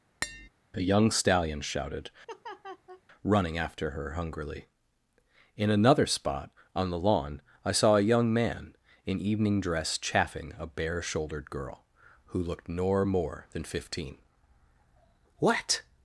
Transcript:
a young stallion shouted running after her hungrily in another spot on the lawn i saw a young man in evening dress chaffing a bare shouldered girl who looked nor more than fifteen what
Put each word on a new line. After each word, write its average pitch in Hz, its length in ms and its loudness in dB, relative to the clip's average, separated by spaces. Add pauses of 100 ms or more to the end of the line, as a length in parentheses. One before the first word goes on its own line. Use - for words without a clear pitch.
(760)
a 101 80 -2
young 104 280 6
stallion 82 500 2
shouted 71 500 -6 (1120)
running 92 340 2
after 78 340 -4
her 71 200 -8
hungrily 76 560 -6 (880)
in 104 160 0
another 120 340 6
spot - 460 -4 (240)
on 92 160 0
the 85 80 -4
lawn 76 420 0 (240)
i 98 60 0
saw 107 240 6
a 104 160 4
young 117 200 4
man - 440 -2 (320)
in 95 120 -2
evening 104 400 2
dress 82 380 -2
chaffing - 600 -2
a 80 80 -8
bare 82 340 -4
shouldered 76 480 -6
girl - 360 -10 (400)
who 90 180 -4
looked 85 260 -8
nor 95 360 0
more 90 480 -2
than 82 120 -8
fifteen - 540 -8 (1200)
what - 420 2 (240)